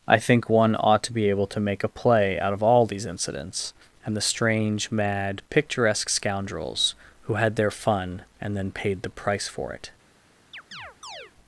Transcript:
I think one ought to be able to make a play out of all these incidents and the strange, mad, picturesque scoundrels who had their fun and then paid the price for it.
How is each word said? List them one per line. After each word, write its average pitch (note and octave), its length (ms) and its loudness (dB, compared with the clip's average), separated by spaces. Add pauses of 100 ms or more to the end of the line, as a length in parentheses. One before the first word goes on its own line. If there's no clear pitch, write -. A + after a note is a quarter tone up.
I A2+ 100 8
think A#2+ 320 2
one A2 300 6
ought G#2+ 240 4
to A#2+ 100 -8
be A2 160 2
able G2 180 2
to - 120 -6
make G2+ 240 -2
a G#2+ 60 -2
play G2+ 520 2
out G2 120 -2
of G2+ 100 -4
all A#2+ 220 6
these G2+ 200 -6
incidents - 680 -8 (320)
and A2 100 -2
the G#2 60 -2
strange, A2 720 0
mad, G2+ 600 -2
picturesque A#2 580 0
scoundrels G2 880 -4 (300)
who A2+ 100 -4
had A2 220 0
their G#2+ 140 2
fun F#2 520 -2 (200)
and G#2 140 -4
then F#2+ 160 -4
paid G2 300 -4
the F#2 80 -8
price - 380 -4
for B1+ 240 -8
it. - 200 -14 (1600)